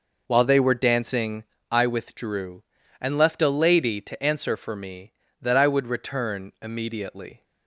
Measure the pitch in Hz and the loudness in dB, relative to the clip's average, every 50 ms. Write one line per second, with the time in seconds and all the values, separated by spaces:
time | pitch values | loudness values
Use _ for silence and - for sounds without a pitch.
0 | _ _ _ _ _ _ 120 120 123 123 139 139 127 131 127 120 - 120 120 120 | _ _ _ _ _ _ 4 4 6 6 4 4 4 4 2 2 2 2 2 2
1 | 117 - - 120 113 110 107 107 107 _ _ _ _ _ 117 120 123 123 117 117 | 0 -2 -2 -2 -2 -2 -6 -8 -12 _ _ _ _ _ 0 2 2 2 0 -4
2 | - - _ - 123 110 104 98 95 92 90 92 _ _ _ _ _ _ _ _ | -6 -8 _ -10 -6 -4 -4 -4 -6 -8 -12 -16 _ _ _ _ _ _ _ _
3 | - 135 147 147 151 160 - - 160 143 139 147 160 170 175 170 135 120 107 101 | -6 -4 2 2 2 2 4 2 0 2 2 2 4 4 4 4 2 0 -4 -4
4 | - - - - - 147 151 147 - 135 113 - - - 107 101 98 95 92 92 | -8 -12 -10 -4 -2 -4 -2 -2 -2 -4 -4 -4 -4 -8 -8 -8 -8 -10 -10 -12
5 | 95 104 _ _ _ _ _ _ - 123 123 131 143 147 143 139 127 117 120 117 | -16 -20 _ _ _ _ _ _ -2 0 2 4 4 4 2 0 -2 -2 -6 -6
6 | - - - 135 120 110 104 98 95 101 _ _ - 110 113 117 113 113 113 107 | -6 -8 -6 -4 -4 -4 -6 -6 -10 -14 _ _ -12 -10 -8 -6 -6 -6 -6 -6
7 | 98 95 _ 95 95 - - _ _ _ _ _ _ | -8 -8 _ -12 -14 -14 -16 _ _ _ _ _ _